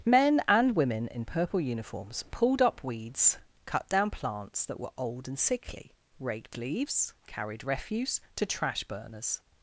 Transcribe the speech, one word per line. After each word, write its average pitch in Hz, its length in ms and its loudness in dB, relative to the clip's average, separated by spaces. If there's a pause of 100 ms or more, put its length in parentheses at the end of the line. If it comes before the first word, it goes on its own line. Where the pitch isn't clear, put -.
Men 277 420 8
and 233 280 6
women 120 340 2
in 117 160 -6
purple 175 360 0
uniforms 110 680 -4
pulled 254 280 2
up - 240 4
weeds, 117 540 0 (300)
cut - 200 -2
down 202 220 2
plants 104 560 -6
that - 140 -8
were - 180 -6
old 127 300 -6
and 135 100 -6
sickly, - 540 -4 (280)
raked 117 380 -6
leaves, 151 560 -2 (140)
carried 107 360 -8
refuse 214 560 -2 (180)
to 202 100 0
trash - 380 -4
burners. 107 560 -8 (220)